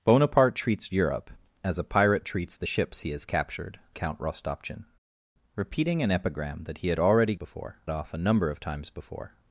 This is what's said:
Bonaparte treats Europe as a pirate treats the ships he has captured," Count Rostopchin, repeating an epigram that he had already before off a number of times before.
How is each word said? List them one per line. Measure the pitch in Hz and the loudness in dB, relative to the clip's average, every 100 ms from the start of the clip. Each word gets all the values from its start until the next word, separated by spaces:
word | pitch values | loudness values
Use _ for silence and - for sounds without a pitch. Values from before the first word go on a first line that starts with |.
Bonaparte | - 123 147 - 131 | 6 6 6 6 4
treats | - - 104 - | 2 -2 -2 0
Europe | 95 80 67 - - _ _ | 0 2 0 -8 -20 _ _
as | 98 85 | -4 -4
a | |
pirate | - 104 104 104 | 0 2 4 2
treats | - 98 87 - | -2 -6 -4 -6
the | |
ships | 82 - 92 - | -2 -2 0 -2
he | - | -4
has | 73 | -4
captured," | - 82 73 - - - _ | -2 -2 -2 -6 -12 -14 _
Count | - 82 76 | -8 -6 -4
Rostopchin, | 78 - 76 71 - - - _ _ _ _ _ _ | -4 -4 -6 -8 -8 -12 -14 _ _ _ _ _ _
repeating | - 98 - 156 170 | -8 -4 -2 0 0
an | 117 | 2
epigram | 90 92 73 73 - | 0 0 -4 -6 -8
that | 82 78 | -10 -4
he | 90 | -2
had | 78 | 2
already | 90 110 110 | 6 6 4
before | 98 82 - - - - | -2 -8 -12 -14 -10 -6
off | 78 78 | -6 -6
a | 82 | -2
number | 92 110 80 | 2 2 2
of | 73 | -2
times | - 73 73 | -6 -8 -8
before. | - - - - _ _ | -14 -14 -14 -14 _ _